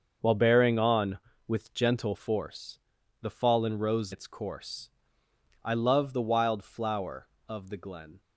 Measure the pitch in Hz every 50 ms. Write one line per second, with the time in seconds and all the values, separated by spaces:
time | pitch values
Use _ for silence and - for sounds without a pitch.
0 | _ _ _ _ - 113 113 101 117 117 117 123 123 120 117 113 110 117 117 110
1 | 101 98 95 - _ - _ _ _ - 113 107 - - _ - 120 120 127 120
2 | - 107 101 - - - 110 101 80 78 - - - - - _ _ _ _ _
3 | _ _ _ _ - 107 - _ - 120 117 117 113 110 110 104 107 107 110 113
4 | 110 98 95 - - - - - 110 98 78 - - - - - - _ _ _
5 | _ _ _ _ _ _ _ _ _ _ _ _ _ 113 117 117 113 123 135 143
6 | 143 135 127 127 117 110 113 113 117 113 110 104 - - - - 113 110 107 104
7 | 95 85 67 65 - _ _ _ _ - 110 104 95 95 104 90 - 98 90 82
8 | 78 78 80 95 _ _ _